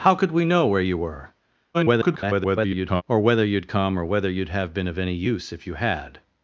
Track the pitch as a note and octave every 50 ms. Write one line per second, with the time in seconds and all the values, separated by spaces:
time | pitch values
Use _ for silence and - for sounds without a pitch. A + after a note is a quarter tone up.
0 | - F#3+ F#3 F#3 G3 E3 D#3 E3+ E3+ E3 F3 F3 D#3 A2 G2+ F#2+ F#2 F#2 F2+ E2
1 | E2+ D#2+ D2+ C#2+ C#2+ - _ _ _ _ _ _ _ _ - E3+ E3+ A#2 A#2+ A2+
2 | A2+ - E3 - - G2+ G2+ G2 F#2+ F#2+ G2 F#2+ A2 G2 E2+ F2+ F#2 F#2 G2 F2+
3 | - - B2 A2 G#2 A#2 A#2 A2+ A2 G#2 G2+ G2 E2+ - - G2+ G2 F#2+ F#2+ F#2
4 | E2+ E2 G2+ G#2 G2 F#2+ F#2 F#2+ F#2+ D#2+ F2+ G2+ F#2+ F2 D#2+ G2 F2+ F2+ E2 F2+
5 | F#2 F2+ F2+ F2 F2+ A#2+ A#2 F2+ - - F2 E2 - F#2 D#2+ D2+ A#2 A2+ F2+ D2+
6 | C#2+ C#2+ C2+ - _ _ _ _